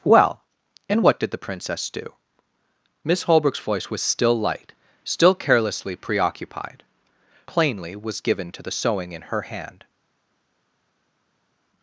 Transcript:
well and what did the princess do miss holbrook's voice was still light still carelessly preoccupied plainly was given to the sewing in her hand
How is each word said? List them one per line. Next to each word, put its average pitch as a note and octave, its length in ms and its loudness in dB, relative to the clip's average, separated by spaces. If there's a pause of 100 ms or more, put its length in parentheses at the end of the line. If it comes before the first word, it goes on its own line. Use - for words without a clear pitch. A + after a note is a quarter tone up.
well D3 380 6 (480)
and A3+ 140 0
what D#3+ 180 4
did G#2 120 -2
the - 140 -10
princess F2+ 460 -8
do - 240 -10 (880)
miss E3+ 200 0
holbrook's D3 360 2
voice G2+ 320 -4
was G#2 100 -6
still A#2+ 380 2
light F2 320 -4 (320)
still F3+ 320 4
carelessly A2 600 0
preoccupied - 880 -4 (600)
plainly G#2 480 -2
was G#2+ 260 -8
given F#2 320 -2
to - 100 -18
the F#2+ 100 -8
sewing F#2+ 400 -2
in E2 100 -12
her G#2+ 200 -6
hand G2+ 420 -12 (2000)